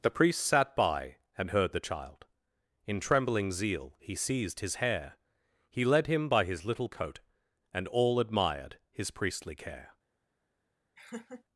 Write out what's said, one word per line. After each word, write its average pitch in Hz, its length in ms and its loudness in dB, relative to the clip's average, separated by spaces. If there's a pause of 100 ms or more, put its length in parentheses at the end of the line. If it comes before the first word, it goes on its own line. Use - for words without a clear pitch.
The 120 80 4
Priest 165 320 4
sat - 320 2
by 73 420 2 (200)
and 92 140 -4
heard 95 220 2
the - 140 -4
child; 69 380 -10 (640)
In 104 120 -2
trembling 117 520 2
zeal 87 480 -4
he - 160 -10
seized 120 460 -2
his 95 140 -4
hair, 92 420 -4 (520)
He 123 160 -2
led 147 220 4
him 156 200 0
by 117 160 4
his 87 220 -4
little 117 240 -2
coat, - 300 -8 (520)
And 92 160 -4
all 120 320 4
admired 92 600 0 (100)
his - 220 -8
priestly - 420 -4
care. - 400 -14 (1600)